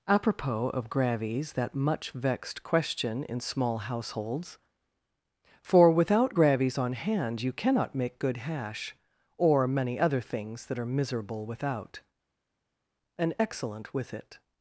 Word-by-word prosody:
Apropos 145 - +2
of 125 -4 -5
gravies 125 +2 -1
that 125 +1 -3
much 145 +3 -1
vexed 130 -1 -3
question 140 -6 0
in 120 +2 -5
small 120 -2 -1
households 115 +6 -6 1.0
for 175 -3 +9
without 205 +10 +4
gravies 135 -6 +4
on 125 -1 0
hand 125 - -2
you 130 0 -1
cannot 255 - +1
make 125 -1 -3
good 130 -3 -1
hash, 125 -6 -6 0.4
or 150 -7 +5
many 130 -2 -1
other 150 -6 +3
things 115 +1 -8
that 130 - -4
are 120 - -3
miserable 120 -5 -3
without, 115 -1 -6 1.2
and 165 -1 0
excellent 120 - -4
with 130 -3 -4
it. - - -13
130 Hz, 130 wpm, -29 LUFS, 120-155 Hz, 1.2 s, for